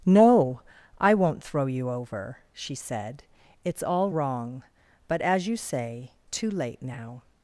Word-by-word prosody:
"No, 195 Hz, -, +8 dB, 0.4 s
I 200 Hz, +2 st, +6 dB
won't 180 Hz, -7 st, +2 dB
throw 145 Hz, -3 st, -2 dB
you 130 Hz, -1 st, -3 dB
over," 125 Hz, +1 st, -8 dB
she 145 Hz, -, -8 dB
said. 120 Hz, 0 st, -8 dB, 0.4 s
"It's 175 Hz, -1 st, -4 dB
all 180 Hz, +3 st, +1 dB
wrong 130 Hz, -7 st, -4 dB, 0.5 s
but 165 Hz, +1 st, -1 dB
as 185 Hz, +2 st, +1 dB
you 230 Hz, -, -1 dB
say, 120 Hz, -, -7 dB
too 220 Hz, -1 st, -3 dB
late 170 Hz, -, -5 dB
now. 125 Hz, -1 st, -12 dB
135 Hz, 145 wpm, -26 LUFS, 125-185 Hz, 0.5 s, No